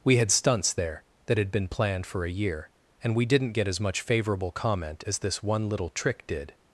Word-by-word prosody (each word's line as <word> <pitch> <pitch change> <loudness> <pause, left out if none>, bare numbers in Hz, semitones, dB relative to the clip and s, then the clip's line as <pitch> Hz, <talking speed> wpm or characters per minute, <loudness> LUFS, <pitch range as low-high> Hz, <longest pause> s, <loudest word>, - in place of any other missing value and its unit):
We 130 -1 +7
had 115 -4 +4
stunts - - +5
there - - -4 0.2
that 120 - +3
had 100 -2 +1
been 100 -3 -1
planned 95 +1 -1
for 90 -1 -4
a 85 - -4
year, 90 -5 -3 0.3
and 115 -1 0
we 120 +1 +3
didn't 130 -1 +3
get 105 -2 0
as 95 -2 -1
much 100 -3 -1
favorable 105 -6 0
comment 85 -10 -3
as 105 -1 -1
this 100 -2 -2
one 110 0 0
little 100 -5 -3
trick - - -2
did. - - -7
105 Hz, 225 wpm, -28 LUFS, 95-110 Hz, 0.3 s, We